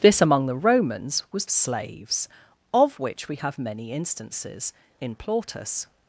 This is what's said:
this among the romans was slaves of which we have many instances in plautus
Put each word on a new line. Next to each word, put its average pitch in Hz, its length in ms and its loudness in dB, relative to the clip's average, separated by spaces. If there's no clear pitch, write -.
this 202 180 8
among 143 280 6
the 127 80 -2
romans 147 760 0
was 202 180 -4
slaves - 760 -4
of 269 260 4
which - 300 -6
we 147 80 -6
have 139 220 -6
many 113 340 -6
instances 131 800 -8
in 117 160 -6
plautus - 720 -6